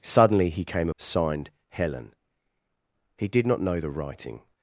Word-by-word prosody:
Suddenly 105 -6 +6
he 85 +2 -6
came 85 -6 -2
signed 75 -3 -1 0.2
Helen. 75 -9 -5 1.0
He 105 - -3
did 120 +4 +2
not 125 - +2
know 90 -2 -1
the 80 -2 -5
writing. 70 -1 -9
85 Hz, 145 wpm, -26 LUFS, 80-105 Hz, 1.0 s, Suddenly